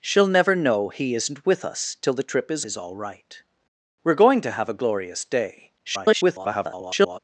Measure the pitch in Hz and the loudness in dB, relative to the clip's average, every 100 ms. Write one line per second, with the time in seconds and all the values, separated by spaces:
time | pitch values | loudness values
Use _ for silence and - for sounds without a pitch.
0 | - 202 196 185 180 185 143 104 101 - | 2 2 4 4 4 2 2 2 0 -4
1 | 135 117 - 147 190 185 82 - - - | -4 -2 -4 -4 0 0 -2 -8 -10 -4
2 | - 127 135 135 - 156 123 101 87 95 | -2 -2 -2 -4 -2 -6 -6 -10 -10 -10
3 | 104 92 _ - _ _ _ _ _ _ | -12 -12 _ -20 _ _ _ _ _ _
4 | 135 143 226 262 131 107 110 101 120 101 | -2 6 6 6 -2 -4 -4 -2 -2 -2
5 | 90 90 - 131 98 - _ _ - 196 | -6 -10 -4 -2 -2 -8 _ _ -10 0
6 | 190 220 180 - - 104 95 90 131 - | 2 4 2 0 -4 -4 -4 -8 -6 0
7 | 196 - | 0 2